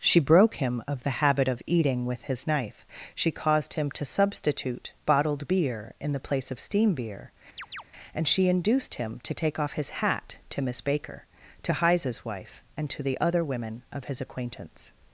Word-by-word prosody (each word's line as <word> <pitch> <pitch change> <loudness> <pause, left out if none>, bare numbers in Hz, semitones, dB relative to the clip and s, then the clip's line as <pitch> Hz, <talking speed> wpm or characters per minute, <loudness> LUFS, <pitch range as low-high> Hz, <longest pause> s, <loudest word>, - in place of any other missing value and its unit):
She 170 - +8
broke 170 +9 +6
him 125 -4 -2
of 140 -3 -4
the 135 0 -3
habit 140 -2 +4
of 125 -2 -1
eating 140 -8 +1
with 125 -1 -5
his 130 +1 -2
knife, 145 -8 -3 0.3
she - - +2
caused 155 -1 0
him 150 -2 -2
to 145 - 0
substitute 145 -7 +1
bottled 145 0 +2
beer 130 - -1
in 145 0 -3
the 135 - -4
place 135 -2 -2
of 125 - -6
steam 210 -1 +3
beer, 115 -8 -9 0.8
and 155 0 -2
she 185 -1 +5
induced 210 +9 +3
him 115 0 -6
to 155 - -3
take 155 -1 0
off 145 -1 -2
his 150 -3 -2
hat - - -2
to 140 - 0
Miss 125 -1 +2
Baker, 145 +1 -4 0.4
to - - +2
Heise's 170 -8 +2
wife, - - -10
and 150 -2 -4
to 145 - -1
the 135 -1 -2
other 170 0 +2
women 120 -5 -6
of 140 -2 -8
his 135 -2 -1
acquaintance. 120 -2 -9
145 Hz, 185 wpm, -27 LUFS, 125-160 Hz, 0.8 s, She